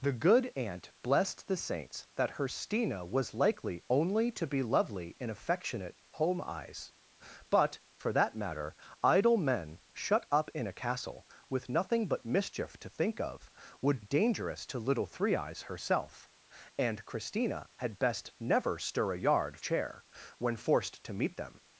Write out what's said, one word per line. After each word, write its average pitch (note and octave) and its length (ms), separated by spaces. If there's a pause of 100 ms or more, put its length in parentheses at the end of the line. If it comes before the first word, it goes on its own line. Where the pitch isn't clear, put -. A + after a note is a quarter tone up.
The C3 200
good A3 340
aunt G2+ 380 (100)
blessed C#3 420
the F#3 120
saints - 580
that C3 160
her C#3 160
Stina C3 580
was A2+ 300
likely A2 520
only F#3+ 440
to F3 160
be C3+ 160
lovely A2+ 580
in A#2+ 80
affectionate A2 680 (180)
home F3 280
eyes; - 500 (600)
but, F3 280 (200)
for A#2+ 120
that D#3 240
matter, D#2 400 (280)
idle F#3+ 340
men, G#2 420 (140)
shut - 380
up D3+ 220
in C3+ 120
a F#2+ 60
castle, A#2+ 560 (220)
with C3 180
nothing F#3+ 400
but C3 160
mischief B2 540
to - 100
think - 320
of, C2+ 300 (320)
would C3+ 180
dangerous A2+ 680
to B2+ 120
Little A#2 280
Three G3+ 280
Eyes D#2+ 280
herself, - 680 (500)
and A#2 260
Christina A#2+ 640 (120)
had A2+ 200
best - 400
never A#2 400
stir G2+ 360
a F2+ 40
yard G2 400
chair, - 440 (360)
when A#2+ 160
forced - 480
to G#2 100
meet G#2+ 240
them. C2 240 (180)